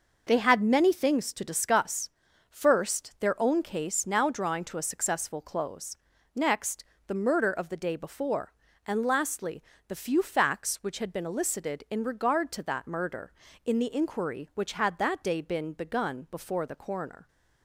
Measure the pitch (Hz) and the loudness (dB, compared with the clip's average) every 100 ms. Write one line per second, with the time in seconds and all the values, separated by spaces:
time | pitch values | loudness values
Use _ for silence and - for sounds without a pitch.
0 | _ _ - 240 226 240 214 262 359 349 | _ _ 2 4 6 6 6 6 6 6
1 | 269 285 - - - 160 - 220 - - | 2 2 0 -8 -6 -4 2 2 2 -6
2 | - _ _ _ _ - 294 220 202 - | -8 _ _ _ _ 2 4 4 2 -4
3 | - _ 208 - 233 330 - 175 156 - | -6 _ -2 2 2 2 0 -4 -2 -2
4 | - 202 285 240 180 165 180 165 - - | 0 2 2 0 -2 -2 -4 -6 -6 -4
5 | - 165 - 151 - 170 147 92 - - | -2 -2 -4 -8 -6 -4 -4 -6 -14 -14
6 | _ _ _ 240 311 214 - - - _ | _ _ _ -2 0 2 -2 -8 -16 _
7 | - 196 214 330 202 - 170 180 180 165 | -6 -2 2 2 2 -2 -6 -4 -4 -4
8 | - - 277 185 - _ _ _ - 208 | -10 -6 -2 -2 -4 _ _ _ -4 0
9 | 240 262 302 - 175 - _ _ _ 190 | 2 2 0 -4 -8 -8 _ _ _ -10
10 | - 294 - - 156 - - - 196 - | 2 2 2 2 4 2 -6 -6 -6 -6
11 | 214 185 170 208 349 - 165 143 - 220 | -6 -4 -4 -2 -2 -2 -4 -6 -6 -4
12 | 226 226 233 311 311 - 160 135 - 170 | -4 0 0 2 -2 -6 -4 -4 -4 -4
13 | 175 113 - _ - - - 233 240 277 | -4 -6 -12 _ -20 -8 -2 0 0 0
14 | 320 - 165 123 151 - 202 - 208 175 | -2 0 -2 -4 -8 -6 -6 0 -2 0
15 | 226 359 190 165 160 170 156 151 165 233 | -2 0 -2 -2 -2 -4 -4 -8 -4 -2
16 | 190 127 151 180 - 185 156 139 - 190 | -2 -6 -10 -14 -6 -4 -4 -8 -8 -6
17 | 156 - - _ _ _ | -8 -12 -20 _ _ _